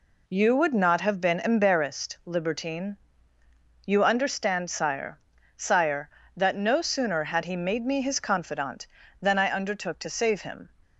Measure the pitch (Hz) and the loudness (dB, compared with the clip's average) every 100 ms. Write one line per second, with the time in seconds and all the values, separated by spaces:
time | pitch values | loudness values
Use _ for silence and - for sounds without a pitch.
0 | _ _ _ 185 220 262 330 226 180 170 | _ _ _ 2 4 4 4 4 4 4
1 | 190 196 180 170 233 226 196 170 139 - | 2 0 0 0 2 4 4 4 0 -4
2 | - - - 170 160 151 165 160 196 202 | -12 -12 -4 -2 -2 -4 -6 -8 -8 -10
3 | _ _ _ _ _ _ _ _ - 202 | _ _ _ _ _ _ _ _ 0 4
4 | 185 233 269 - 208 180 180 - 156 139 | 4 2 0 -2 -2 -2 -4 -2 -2 -2
5 | - - _ _ _ - - 190 160 143 | -8 -14 _ _ _ -14 2 2 4 -2
6 | 147 - - - 190 202 202 294 330 - | -6 -20 -20 -2 0 0 0 0 0 -2
7 | 240 160 151 165 165 180 175 240 240 277 | 0 -2 0 -2 -2 -4 -2 -2 -2 -2
8 | 262 269 - 190 - 147 139 - - - | -2 -4 -2 -2 -2 -6 -6 -8 -18 -20
9 | - _ 190 196 190 190 196 208 180 156 | -20 _ 0 2 0 -2 -4 -6 -6 -8
10 | 165 - 226 202 147 - 85 _ _ | -8 -2 0 0 -6 -12 -18 _ _